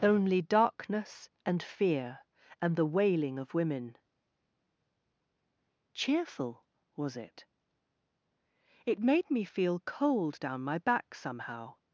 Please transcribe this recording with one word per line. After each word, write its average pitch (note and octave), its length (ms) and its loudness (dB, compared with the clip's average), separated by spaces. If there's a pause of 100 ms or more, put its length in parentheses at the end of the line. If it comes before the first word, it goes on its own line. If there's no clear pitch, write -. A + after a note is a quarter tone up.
Only G3 380 4
darkness G#3+ 880 0 (160)
and F3 160 0
fear C3+ 600 -2 (380)
and E3+ 160 0
the D#3+ 120 2
wailing D#3+ 500 2
of C3+ 160 -8
women.' C#3 440 -2 (2000)
Cheerful, C4 720 -4 (300)
was C#3+ 200 -6
it? - 300 -14 (1400)
It G#3 140 0
made C4+ 300 2
me A#3+ 140 0
feel F3+ 380 0
cold A3+ 600 0
down C3 220 -6
my D3 160 -4
back - 360 0
somehow. A#2 600 -10 (180)